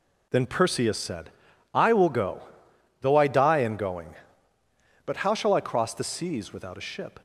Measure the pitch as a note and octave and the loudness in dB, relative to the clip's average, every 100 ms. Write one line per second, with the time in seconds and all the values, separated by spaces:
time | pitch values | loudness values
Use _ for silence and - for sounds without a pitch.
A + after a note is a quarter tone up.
0 | _ _ _ B2+ A#2+ - F3+ - A#2 F#2+ | _ _ _ 0 0 2 2 2 0 -2
1 | - F2 D#2 _ _ _ _ B2+ F#3+ A3+ | -8 -10 -12 _ _ _ _ 2 4 4
2 | F3 B2 F#2 - - - _ _ _ _ | 4 2 -2 -6 -16 -20 _ _ _ _
3 | C3+ D3 D3 C3+ C#3 D#3+ A#2 G#2+ G2+ F2+ | 2 4 4 4 4 4 0 -2 -4 -6
4 | D#2+ D#2 - _ _ _ _ _ _ _ | -12 -20 -20 _ _ _ _ _ _ _
5 | - C#3 G3 - G#3+ F3+ - B2 A2+ - | -10 -4 -2 0 2 2 2 -2 -2 -4
6 | - - F3 C3+ F#2+ G2 F#2+ F#2+ - - | -8 -6 -6 -6 -6 -12 -12 -12 -12 -10
7 | F3+ - | -12 -14